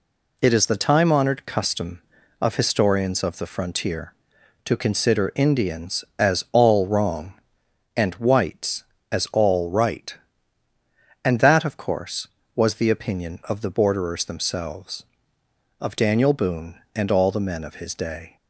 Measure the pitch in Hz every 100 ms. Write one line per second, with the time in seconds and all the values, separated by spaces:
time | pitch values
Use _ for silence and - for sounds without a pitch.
0 | _ _ _ _ 131 113 - 104 - 151
1 | 170 151 135 135 - - - - 87 87
2 | _ _ _ _ 113 - 123 - 104 98
3 | 95 92 92 - 87 - 90 - 95 80
4 | 80 _ _ _ _ _ - 117 110 104
5 | - 110 98 - 143 135 95 80 87 -
6 | - - 104 90 - 123 117 104 95 104
7 | 95 80 92 - _ _ _ _ _ -
8 | 101 101 117 131 87 - - - _ _
9 | _ 101 - 110 104 90 87 98 113 -
10 | - - _ _ _ _ _ _ _ _
11 | _ _ 127 120 131 160 156 - - 80
12 | 85 - - _ _ - 110 - 113 110
13 | - 92 85 82 - 104 107 95 101 98
14 | 87 85 - 85 - 90 82 87 95 -
15 | _ _ _ _ _ _ _ _ 135 -
16 | 110 110 135 147 92 82 82 - _ -
17 | 101 98 95 104 95 85 76 - 85 -
18 | 82 80 85 _